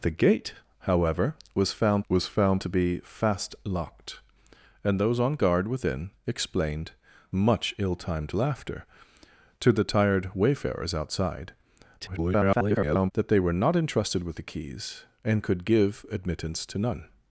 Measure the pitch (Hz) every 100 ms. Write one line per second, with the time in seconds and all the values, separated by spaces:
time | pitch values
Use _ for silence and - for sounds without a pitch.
0 | 87 82 139 214 - - _ _ - 90
1 | 82 80 120 - - - 95 - 107 101
2 | - 92 - - 98 95 92 95 90 87
3 | - - 110 92 - - 104 90 78 -
4 | - - _ _ _ - - _ 104 95
5 | 107 120 123 151 95 87 101 127 87 65
6 | 92 _ - - - 95 78 76 82 -
7 | _ - _ 95 107 104 - - 98 87
8 | - 80 76 92 139 135 - - - -
9 | - _ - _ _ _ 127 107 101 107
10 | 101 95 92 92 113 139 - - 82 80
11 | 76 - 90 - 90 - _ _ - _
12 | - 92 85 104 98 107 104 101 73 87
13 | 95 110 - 104 87 85 123 175 160 113
14 | 104 95 87 - - 78 73 62 - -
15 | - _ 110 110 - 92 92 110 101 107
16 | - 101 90 82 80 80 - 95 117 92
17 | - _ _